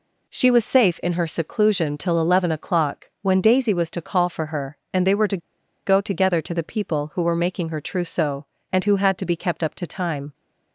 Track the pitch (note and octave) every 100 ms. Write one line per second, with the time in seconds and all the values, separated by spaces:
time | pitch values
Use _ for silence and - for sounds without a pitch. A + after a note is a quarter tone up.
0 | _ _ _ - B3+ A#3+ - C4 G3+ -
1 | - F3 E3 - D#3 - G#3+ G3+ D3+ D3
2 | F#3 E3+ E3 F#3 F3 D#3 - E3+ D3+ -
3 | _ _ F#3+ F#3 G3 C4 A#3+ F3 E3 F3
4 | - F#3 F3 - D3+ D3+ C#3 - _ F#3
5 | F#3 G3+ G#3 F3+ _ _ _ _ - F#3+
6 | G3 F3 F#3+ F3 - E3+ D#3+ G#3+ G3+ D3+
7 | D3+ - E3+ E3+ F3 - E3 D#3+ - F3+
8 | F3 - D3+ C#3 - _ _ F#3 G#3 G3
9 | G3 F#3+ E3+ F3 F#3 - D#3+ - E3 -
10 | F3 D3 C#3+ _ _ _ _